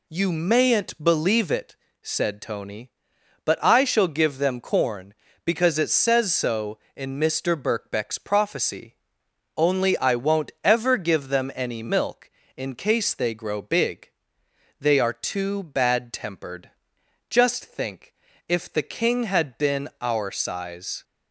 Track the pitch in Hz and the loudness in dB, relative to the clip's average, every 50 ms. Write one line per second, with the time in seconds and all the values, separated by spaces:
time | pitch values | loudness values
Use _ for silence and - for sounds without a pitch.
0 | _ _ 156 175 196 190 170 156 165 185 226 247 254 254 240 214 - - - _ | _ _ -2 0 0 0 0 0 0 2 2 4 4 4 2 2 0 -4 -14 _
1 | 147 165 170 156 156 185 220 233 202 143 135 110 - - - _ _ _ _ _ | 2 2 2 4 2 2 2 2 2 0 -2 -2 -2 -8 -20 _ _ _ _ _
2 | _ - - - 123 107 104 104 - - 107 101 101 101 101 107 123 _ _ _ | _ -8 -4 -2 -2 -2 -2 -6 -10 -8 -8 -8 -8 -10 -10 -12 -14 _ _ _
3 | _ _ _ _ _ _ _ _ _ - 160 - - 175 214 254 277 - - 220 | _ _ _ _ _ _ _ _ _ 0 0 2 4 4 6 6 4 2 2 2
4 | 196 170 143 147 160 151 135 131 143 135 127 123 - - - 185 151 120 107 95 | 2 2 2 0 0 0 2 0 0 0 0 -2 -4 -2 0 0 2 0 -2 -6
5 | 92 98 - _ _ _ _ _ _ 170 165 - 180 170 147 151 151 117 - - | -10 -16 -20 _ _ _ _ _ _ -4 0 2 2 2 2 2 0 0 0 0
6 | - 233 233 240 226 185 - - - 127 113 110 107 104 110 _ _ _ _ - | 2 2 2 2 2 0 -2 -2 0 0 0 -2 -4 -6 -8 _ _ _ _ -8
7 | 135 135 135 143 156 160 - - - 175 170 151 123 135 120 113 _ _ - 107 | -8 -6 -2 0 0 0 0 0 0 0 -2 0 0 -2 -2 -2 _ _ -4 -4
8 | - _ - - _ - 202 202 214 202 - 135 - - 101 95 - 117 _ _ | -4 _ -10 -12 _ 0 2 2 2 0 -4 -6 -6 -6 -6 -8 -12 -16 _ _
9 | _ _ _ _ _ _ _ _ _ _ _ - 160 175 185 185 190 190 185 - | _ _ _ _ _ _ _ _ _ _ _ 2 2 2 2 2 2 0 0 2
10 | 135 131 123 120 127 147 156 156 151 - _ _ - 165 220 233 220 262 254 214 | 2 0 0 2 2 0 0 0 0 -6 _ _ 2 2 2 4 4 0 0 0
11 | 165 165 160 151 139 131 139 135 131 135 131 131 127 123 120 113 110 117 190 185 | 2 2 0 0 0 0 -2 -2 -2 -2 -4 -6 -6 -4 -4 -6 -4 -2 0 0
12 | 120 95 - _ - _ _ _ _ _ _ - 131 135 123 - - 208 226 233 | 0 -2 -6 _ -20 _ _ _ _ _ _ -8 -8 -8 -8 -4 0 2 2 2
13 | - - - - 127 117 113 107 110 107 104 104 98 _ 170 180 156 104 87 _ | 0 -4 -2 -2 -2 -2 -2 -4 -4 -4 -4 -4 -2 _ 2 2 2 0 -2 _
14 | - _ _ _ _ _ _ _ _ _ _ _ _ _ _ _ 135 147 147 135 | -18 _ _ _ _ _ _ _ _ _ _ _ _ _ _ _ 2 4 4 4
15 | 123 117 113 _ - - - 196 196 196 202 202 185 151 135 135 127 123 123 123 | 4 2 -2 _ -10 -6 -4 -2 -2 -2 -2 -4 -6 -4 _ 0 2 2 2 0
16 | 123 120 - - - 110 98 - - 90 90 90 - - _ _ _ _ _ _ | -2 -8 -12 -10 -10 -10 -10 -10 -12 -12 -12 -12 -14 -20 _ _ _ _ _ _
17 | _ _ _ _ _ _ - 233 247 247 - - - _ _ - 127 107 95 90 | _ _ _ _ _ _ 4 4 4 4 0 -6 -12 _ _ -6 -6 -6 -6 -12
18 | - _ _ _ _ _ _ _ _ - 175 170 - - _ 156 - _ - - | -20 _ _ _ _ _ _ _ _ -2 -2 -2 -2 -2 _ -4 -4 _ -6 -2
19 | 226 233 247 247 240 190 190 180 156 135 120 _ 151 143 143 139 139 131 _ _ | 0 0 0 0 -2 0 0 -2 -2 -2 -2 _ 0 0 0 0 -4 -8 _ _
20 | 123 123 117 110 104 98 - - - - 92 90 90 87 87 90 92 - - - | -4 -2 -2 -2 -2 -4 -6 -6 -6 -6 -4 -6 -6 -8 -10 -10 -10 -12 -12 -12
21 | _ _ _ _ _ _ | _ _ _ _ _ _